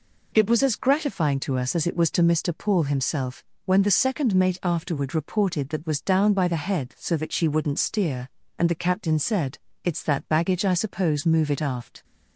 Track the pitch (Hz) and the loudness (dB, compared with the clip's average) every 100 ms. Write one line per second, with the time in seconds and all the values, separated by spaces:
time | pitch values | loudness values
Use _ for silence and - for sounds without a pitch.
0 | _ _ _ 220 220 233 269 - 254 285 | _ _ _ 0 2 2 0 0 0 0
1 | 269 - 151 139 - 131 127 165 160 - | -2 0 0 0 -2 -2 -2 -2 -2 0
2 | 165 - 170 170 - - - 190 143 139 | 0 2 2 2 -2 -4 0 0 2 -2
3 | - 147 127 - _ - - 190 196 - | -2 -2 -4 -8 _ -12 0 2 4 0
4 | 262 262 262 185 185 180 180 170 - 147 | -2 0 2 4 2 0 -2 -2 -2 -4
5 | 135 165 - - 196 - 139 156 160 147 | 0 -2 -2 0 0 0 -2 -4 -2 -4
6 | - 190 208 196 180 165 160 180 127 - | 0 2 2 2 0 0 -2 -4 -4 -10
7 | - 160 151 - 160 151 147 139 - - | -4 -2 -2 -2 0 0 -2 -4 -4 -2
8 | 175 127 131 - - - 175 165 175 180 | -2 -2 -8 -16 -20 -2 0 0 -2 -2
9 | 160 156 - 202 135 - - - - 156 | 0 0 0 -2 -2 -6 -20 -6 -6 -4
10 | - 143 - 160 170 180 196 180 202 - | -2 -2 0 0 2 0 0 0 -2 -2
11 | 175 147 165 160 147 143 147 123 - - | 0 0 2 2 2 -2 -2 -4 -8 -20
12 | _ _ _ | _ _ _